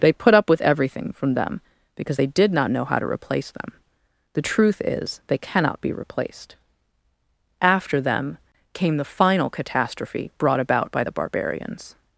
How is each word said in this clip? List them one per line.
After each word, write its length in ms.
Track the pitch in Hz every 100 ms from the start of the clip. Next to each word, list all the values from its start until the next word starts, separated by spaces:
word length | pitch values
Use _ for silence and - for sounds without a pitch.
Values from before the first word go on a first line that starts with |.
They 100 | 156
put 220 | - -
up 160 | 214 208
with 120 | 165
everything 520 | - 147 135 - -
from 220 | - 139
them, 260 | 123 - - _ _ _
because 220 | - -
they 120 | 139 139
did 260 | 156 202
not 180 | 165 117
know 140 | 127
how 140 | 127 123
to 60 |
replace 460 | - - - 139 -
them. 220 | - - - _ _ _ _ _
The 100 | -
truth 380 | - - 214 202
is 400 | - - - - -
they 100 | 139
cannot 440 | - 190 156 -
be 120 | -
replaced. 640 | - - - - - - - _ _ _ _ _ _ _ _ _ _
After 400 | 180 190 - 143
them 380 | 135 113 139 165 _ _ _
came 240 | - 175 151
the 80 |
final 460 | 139 - 185 190 135
catastrophe 800 | - - 131 117 - - 117 - _
brought 220 | 147 131
about 320 | 127 123 -
by 140 | -
the 100 | 123
barbarians. 840 | - 78 98 80 - - - - _ _